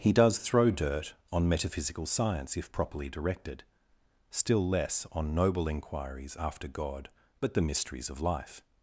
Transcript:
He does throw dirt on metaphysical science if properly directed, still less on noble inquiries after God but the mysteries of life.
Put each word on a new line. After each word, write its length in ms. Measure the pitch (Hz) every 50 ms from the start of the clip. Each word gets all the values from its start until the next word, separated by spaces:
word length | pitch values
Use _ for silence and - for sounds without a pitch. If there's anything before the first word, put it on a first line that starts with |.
He 120 | - 107 98
does 260 | 117 117 113 110 -
throw 320 | - - - 120 120 117
dirt 420 | 98 - 80 71 71 76 - - - _ _ _
on 160 | - 85 85
metaphysical 600 | 85 85 80 - 87 - - 73 73 78 - 80
science 500 | - - - 113 110 92 76 67 - -
if 140 | - - -
properly 360 | - - 82 - - 73 71
directed, 580 | 69 67 73 76 87 92 - _ - 65 65 - _ _ _ _ _ _ _ _ _ _ _ _ _
still 360 | - - - - 120 107 92
less 380 | 90 92 90 73 - - - - -
on 240 | - 82 78 76 78
noble 320 | 85 90 98 90 90 82
inquiries 680 | 78 78 76 - - - 73 69 67 67 67 67 69 - 76
after 300 | 82 78 - - - 71
God 400 | 65 82 76 71 69 69 71 - _ _ _ _ _ _
but 120 | - 127
the 80 | - -
mysteries 480 | 85 76 71 - - - - 64 60 -
of 120 | 67 65
life. 400 | 78 87 85 71 67 - - - _ _ _ _